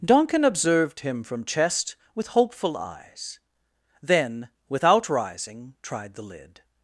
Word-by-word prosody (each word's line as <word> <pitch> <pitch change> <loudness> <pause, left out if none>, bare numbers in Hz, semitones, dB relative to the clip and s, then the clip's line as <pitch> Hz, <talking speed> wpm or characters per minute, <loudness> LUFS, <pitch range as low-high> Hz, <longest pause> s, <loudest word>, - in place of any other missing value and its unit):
Donkin 300 - +5
observed 165 - +2
him 130 -4 -5
from 115 0 -9
chest 160 +6 0 0.2
with 220 -1 -5
hopeful 240 0 +1
eyes; 425 -1 -12 0.6
then, 120 -9 +1 0.2
without 170 +11 +4
rising, 120 +4 -5
tried 105 -5 -10
the 110 - -14
lid. 100 -4 -19
160 Hz, 125 wpm, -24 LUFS, -, 0.6 s, Donkin